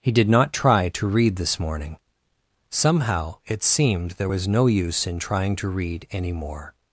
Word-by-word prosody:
He 130 0 0
did 115 -2 +4
not 120 +7 +5
try 115 -12 +3
to 90 +4 -4
read 110 0 +2
this 85 -1 -1
morning; 80 -2 -7 0.7
somehow 115 - +1
it 110 -2 -6
seemed 100 - +3
there 95 +2 -5
was 95 0 -3
no 120 +5 +3
use 95 -5 +1
in 85 -1 -6
trying 95 +2 -2
to 100 +1 -5
read 85 -3 -6
any 90 -3 -5
more. 75 -3 -10
95 Hz, 180 wpm, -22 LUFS, 85-115 Hz, 0.7 s, not